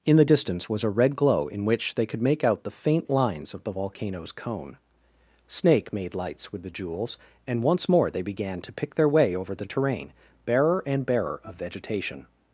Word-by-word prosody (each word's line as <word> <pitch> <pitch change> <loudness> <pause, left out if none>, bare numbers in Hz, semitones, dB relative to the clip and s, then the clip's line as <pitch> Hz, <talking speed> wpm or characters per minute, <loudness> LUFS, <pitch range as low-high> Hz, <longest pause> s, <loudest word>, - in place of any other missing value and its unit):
In 155 - +6
the 155 -1 +9
distance 115 - +3
was 105 -1 -1
a 115 - +2
red 120 +7 +3
glow 140 - +3
in 100 +3 -5
which 115 +1 +1
they 115 - +1
could 110 +1 -7
make 150 +4 +2
out - - +2
the - - -6
faint 155 0 0
lines 120 - 0
of - - -12
the 110 - -4
volcano's 95 -2 -6
cone. - - -9 0.7
Snake - - +3
made 95 -4 -5
lights - - -6
with - - -9
the 95 - -10
jewels, 85 -1 -4 0.3
and 120 -2 -2
once 170 +7 +3
more 175 -2 +5
they - - -4
began 95 -2 -6
to - - -12
pick 150 - -7
their 155 -2 +5
way 145 - +5
over 95 +1 -5
the 105 - -8
terrain, 135 +3 -2 0.3
barer 150 +10 +3
and 135 -1 -1
barer 125 -3 -1
of - - -15
vegetation. 70 -2 -6
115 Hz, 205 wpm, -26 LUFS, 95-140 Hz, 0.7 s, the